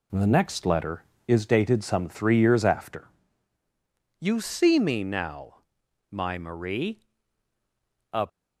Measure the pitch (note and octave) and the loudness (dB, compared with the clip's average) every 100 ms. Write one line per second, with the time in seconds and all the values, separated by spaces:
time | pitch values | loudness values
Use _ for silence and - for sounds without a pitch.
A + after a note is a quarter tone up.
0 | _ F#2+ G2+ D3 G3 - F#2 E2 D2+ E2 | _ 0 2 2 0 -4 -2 -2 -2 -10
1 | _ _ - A#2+ G#2 A2+ G#2+ A#2+ - G2 | _ _ 0 0 4 2 4 0 0 -4
2 | F2 - G#2+ A2+ A2+ A#2+ G2+ D#2+ - - | -4 -4 2 4 4 4 2 0 -6 -18
3 | - _ _ _ _ _ _ _ _ _ | -20 _ _ _ _ _ _ _ _ _
4 | _ _ F3 A3+ - - F4 D#4+ F#3+ A#2 | _ _ -4 -4 -6 2 4 4 2 -2
5 | F#2+ G2 E2 D2 B1+ _ _ _ _ _ | -2 -4 -4 -8 -16 _ _ _ _ _
6 | _ G2+ F2+ F2+ E2 E2+ F2+ G#2 F#3+ A3 | _ -6 -4 -6 -10 -10 -6 -6 -6 -8
7 | _ _ _ _ _ _ _ _ _ _ | _ _ _ _ _ _ _ _ _ _
8 | _ A2+ G2+ _ _ _ | _ -6 -6 _ _ _